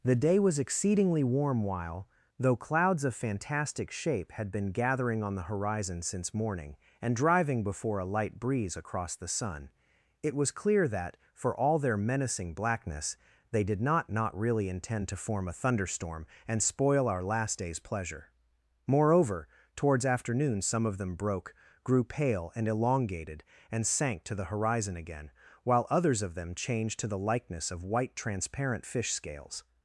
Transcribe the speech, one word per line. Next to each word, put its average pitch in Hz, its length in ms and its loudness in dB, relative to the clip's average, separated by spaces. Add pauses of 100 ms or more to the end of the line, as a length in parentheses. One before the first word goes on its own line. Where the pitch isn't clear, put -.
The 127 120 4
day 156 240 6
was 190 180 4
exceedingly 185 640 4
warm 131 400 2
while, 90 460 -4 (300)
though 127 160 4
clouds 165 480 2
of 131 100 0
fantastic 120 800 -4
shape 117 400 -2
had 104 200 -6
been 101 200 -2
gathering 120 500 0
on 101 140 -2
the 92 80 -4
horizon 101 580 -2
since 90 320 -6
morning 95 440 -4 (260)
and 120 120 0
driving 147 480 2
before 101 360 -2
a 92 60 -2
light 98 340 -2
breeze 120 360 -2
across 87 400 -6
the 87 120 -12
sun, 73 420 -6 (540)
it 151 120 -2
was 143 140 2
clear 208 380 2
that, 92 300 -4 (180)
for 123 200 0
all 147 220 4
their 131 200 2
menacing 107 580 0
blackness, 98 600 -4 (360)
they 107 120 4
did 95 160 0
not 147 300 2
not 110 260 0
really 110 340 0
intend 95 400 -4
to 98 60 -6
form 95 320 -2
a 85 60 -4
thunderstorm 87 720 -2 (220)
and 110 160 0
spoil 139 440 2
our 92 160 0
last 107 360 -2
day's 85 240 -6
pleasure. 82 500 -6 (560)
Moreover, 143 640 4 (260)
towards 135 300 2
afternoon 123 560 2
some 113 260 0
of 98 100 0
them 92 200 -4
broke, 101 380 -2 (280)
grew 127 220 4
pale 107 500 -2
and 110 140 0
elongated, 107 760 0 (260)
and 113 160 -2
sank 120 380 0
to - 120 -6
the 95 100 -4
horizon 107 500 0
again, 80 380 -12 (320)
while 120 260 4
others 143 320 2
of 85 120 -4
them 87 200 -6
changed 110 460 -2
to 113 80 -4
the 101 100 -2
likeness 101 500 -2
of 87 140 -6
white 113 320 -2
transparent 113 720 -4
fish - 300 -2
scales. - 500 -10 (200)